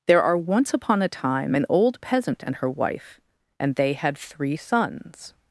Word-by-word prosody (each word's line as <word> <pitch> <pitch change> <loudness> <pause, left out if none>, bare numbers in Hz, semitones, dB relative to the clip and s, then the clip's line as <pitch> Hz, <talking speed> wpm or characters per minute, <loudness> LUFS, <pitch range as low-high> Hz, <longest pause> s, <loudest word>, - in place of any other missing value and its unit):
There 175 0 +8
are 170 +1 +3
once 195 - +1
upon 225 -9 +2
a 185 - +1
time 135 -2 -1
an 140 - +2
old 230 +9 +3
peasant 255 -1 -2
and 130 - -5
her 130 - -2
wife, 130 - -5 0.4
and 140 -1 -1
they 140 +1 +2
had 145 0 -2
three 145 0 -5
sons. 235 +7 -3
165 Hz, 185 wpm, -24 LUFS, 140-225 Hz, 0.4 s, There